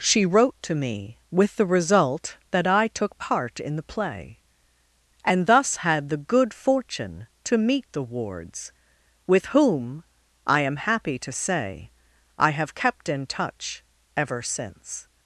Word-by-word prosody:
She 215 -4 +6
wrote 220 +8 +5
to 170 - -3
me, 115 -7 -6
with 195 +5 +2
the 220 - +4
result 175 -5 +2
that 185 -1 +1
I 200 +4 +5
took 210 -2 -5
part 120 -2 -3
in 145 - -6
the 160 - -6
play, 175 - -7 0.8
and 185 -1 +3
thus 265 +7 +6
had 155 -4 0
the 155 - -2
good 235 - +2
fortune 120 - -2 0.2
to 240 - +1
meet 240 +4 +1
the 150 - -5
Wards, 115 -9 -9 0.6
with 190 +1 +5
whom, 160 - +2 0.4
I 150 - +5
am 140 0 -1
happy 195 - -1
to 135 - -9
say, 130 - -4 0.4
I 150 - +5
have 155 -1 -3
kept 250 -8 -1
in 135 -3 -3
touch - - -6 0.3
ever 125 -4 -2
since. - - -7
165 Hz, 150 wpm, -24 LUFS, 135-210 Hz, 0.8 s, She